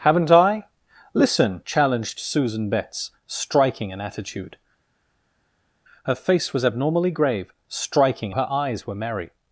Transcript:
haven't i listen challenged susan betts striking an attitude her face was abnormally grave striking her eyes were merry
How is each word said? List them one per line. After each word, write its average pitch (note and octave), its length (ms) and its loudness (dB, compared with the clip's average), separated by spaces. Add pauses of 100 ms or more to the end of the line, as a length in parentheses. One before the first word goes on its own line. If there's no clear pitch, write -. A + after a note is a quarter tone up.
haven't D#3 280 4
i G3 340 6 (480)
listen A#2 520 2
challenged C3 560 0
susan A2+ 480 -2
betts - 420 -4 (160)
striking C3 640 0
an F#2+ 80 -10
attitude G2+ 560 -10 (1500)
her C3 80 0
face - 400 0
was B2+ 100 0
abnormally D3+ 460 0
grave C3+ 420 -2 (180)
striking C3 640 0
her B2 180 -2
eyes C3+ 380 -4
were G#2 80 -10
merry G#2 380 -8 (200)